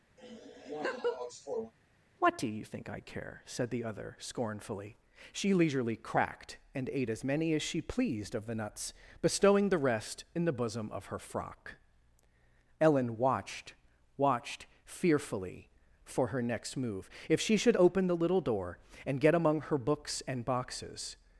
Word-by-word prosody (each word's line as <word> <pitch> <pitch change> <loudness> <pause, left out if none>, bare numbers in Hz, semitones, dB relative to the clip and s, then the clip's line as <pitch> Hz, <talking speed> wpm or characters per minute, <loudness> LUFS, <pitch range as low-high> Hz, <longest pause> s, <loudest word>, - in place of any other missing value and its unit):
"What, 345 -1 +5
do - - -2
you 105 -1 -7
think - - -11
I - - -9
care?" - - -12
said 125 - -4
the 120 -2 -3
other, 110 -3 -9
scornfully. 105 -1 -7 0.3
She 200 -1 +2
leisurely 135 -10 +3
cracked - - -2 0.2
and 135 -2 -4
ate 130 -4 -1
as 110 +3 -5
many 155 +4 +1
as 150 - +1
she 165 +1 -1
pleased 130 - -2
of 105 - -5
the 115 - -4
nuts, 105 0 -5 0.3
bestowing 200 +4 +6
the 185 - +4
rest 115 -7 -1
in 170 0 0
the 165 - +3
bosom 115 -3 -4
of - - -9
her - - -8
frock. - - -9 1.0
Ellen 130 -8 +5
watched 130 +1 0 0.4
watched - - +1 0.2
fearfully 145 - -1 0.4
for - - 0
her 130 -2 -2
next 120 +1 -3
move. 110 -9 -5 0.2
If 160 - +4
she 220 - +5
should 225 +3 +6
open 185 -1 +6
the 175 - +3
little 170 +3 +3
door 90 - -2 0.3
and 135 0 -1
get 155 +2 +7
among 155 -2 +4
her 155 - 0
books 150 +3 -1
and 125 -3 -5
boxes! 125 -1 -4
135 Hz, 150 wpm, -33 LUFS, 115-165 Hz, 1.0 s, get